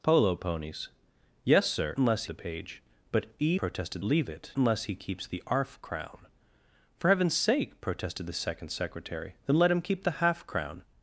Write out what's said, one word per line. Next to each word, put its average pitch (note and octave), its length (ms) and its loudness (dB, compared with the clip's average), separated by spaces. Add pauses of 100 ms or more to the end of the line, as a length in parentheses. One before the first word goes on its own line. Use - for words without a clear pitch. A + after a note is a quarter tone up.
"Polo B2+ 320 6
ponies" D#2+ 540 -6 (540)
"Yes, D3+ 260 4
Sir," D#2 280 -2
unless A#2+ 300 2
the - 60 -8
page. - 480 -10 (300)
"But A2 140 2 (120)
'e E3 220 0
protested F2+ 460 -4
leave C3 240 2
it, - 280 -12
unless A#2 280 2
he G2 100 -4
keeps - 320 -8
the F2+ 200 -6
'arf C3 360 -2
crown." - 440 -8 (720)
"For E3+ 100 2
Heaven's F#3 280 4
sake!" A#3 460 0
protested F2+ 420 -4
the E2+ 80 -6
Second D#2+ 360 -6
Secretary, E2+ 680 -6 (100)
"then C#3+ 120 4
let F3 140 6
him F3 120 2
keep F#3 240 -4
the F3 60 2 (120)
half E3+ 240 0
crown. D#2+ 380 -6 (180)